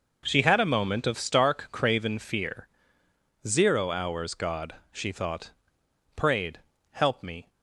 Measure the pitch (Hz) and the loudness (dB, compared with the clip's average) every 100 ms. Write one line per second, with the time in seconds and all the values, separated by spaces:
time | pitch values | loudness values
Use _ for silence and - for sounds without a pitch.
0 | _ _ - 143 151 208 202 117 101 104 | _ _ 0 2 4 4 4 2 2 0
1 | 123 113 - 131 135 - - - 120 113 | -2 -4 2 4 4 2 -10 -2 2 2
2 | 110 110 - 110 90 - - _ _ _ | 0 -6 -4 -4 -4 -8 -16 _ _ _
3 | _ _ _ _ 110 120 202 127 92 87 | _ _ _ _ -2 2 4 4 0 -2
4 | 90 85 82 - 90 82 82 - _ - | -4 -4 -6 -4 -4 -4 -8 -14 _ -8
5 | 107 90 90 82 - _ _ _ _ _ | -8 -4 -6 -6 -12 _ _ _ _ _
6 | _ - 151 117 85 78 _ _ _ - | _ -2 0 0 -4 -10 _ _ _ 0
7 | 147 123 90 85 - _ | 0 0 -10 -12 -16 _